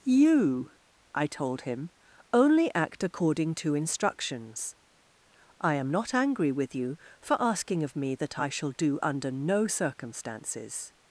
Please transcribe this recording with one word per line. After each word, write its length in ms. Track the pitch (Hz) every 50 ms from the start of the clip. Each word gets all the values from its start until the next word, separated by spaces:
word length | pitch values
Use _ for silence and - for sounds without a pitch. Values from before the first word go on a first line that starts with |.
| _
"You," 680 | 262 254 262 294 320 320 285 208 143 127 127 131 - _ _ _ _ _ _ _ _ -
I 140 | 143 151
told 340 | 147 - - 147 131 127 -
him, 300 | - 139 123 123 147 175 _ _ _ _ - - - _ -
"only 400 | 240 262 294 311 320 330 - -
act 300 | 175 156 - - _ -
according 520 | 180 - - 175 160 151 170 156 160 160
to 200 | - - 156 147
instructions. 1000 | 147 160 160 - - - 196 - - - - 139 120 113 113 110 - - - - _ _ _ _ _ _ _ _ _ _ _ _ _ _ _ _ _
I 160 | - 170 151
am 160 | 143 131 135
not 220 | 151 190 226 - -
angry 380 | 247 269 277 269 - 170 143
with 220 | 131 143 139 131 -
you 240 | 131 123 123 143 - - - - _
for 160 | - - 294 -
asking 440 | - 233 214 - - - 190 170 156
of 120 | 139 -
me 200 | 147 139 135 131
that 240 | - 147 143 - 165
I 100 | 151 143
shall 220 | - - 156 143
do 260 | 123 - 165 147 139 156 -
under 280 | 151 139 139 135 135
no 360 | 127 135 139 160 196 208 220
circumstances." 1300 | 208 - - 190 139 120 - - 117 110 - - 117 113 110 - - - 117 110 107 - - - - _ _ _ _